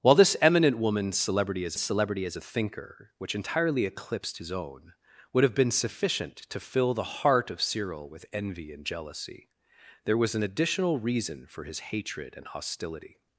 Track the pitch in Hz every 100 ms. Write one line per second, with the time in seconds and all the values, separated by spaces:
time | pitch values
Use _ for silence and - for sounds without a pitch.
0 | 123 160 190 - 156 170 156 117 110 104
1 | 98 95 - 98 98 92 87 - - 104
2 | 104 98 92 85 - 120 107 - - -
3 | - _ 92 107 - 160 165 135 98 -
4 | - 107 - - 85 92 76 67 82 _
5 | _ - _ 127 135 104 123 - 113 -
6 | 190 - 76 - - 104 - 131 127 113
7 | 92 - 147 127 - 87 - 110 98 78
8 | 73 78 - 104 101 87 76 73 73 85
9 | 76 73 - - _ _ _ _ - -
10 | - 113 113 110 104 101 170 - 180 147
11 | 110 123 104 71 65 - 76 80 - 107
12 | - - 69 - 69 76 - - 85 80
13 | - _ _